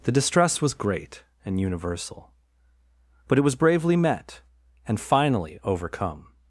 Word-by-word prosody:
The - - 0
distress 155 +6 +3
was 145 -3 +2
great 100 -8 -5 0.2
and 95 -1 -3
universal, 90 -6 -6 1.0
but - - +3
it 140 - +6
was 145 -1 +3
bravely 165 +4 +4
met, 160 - -1 0.5
and 105 - -2
finally 120 - +1
overcome. 90 -3 -5
125 Hz, 130 wpm, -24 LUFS, 95-150 Hz, 1.0 s, it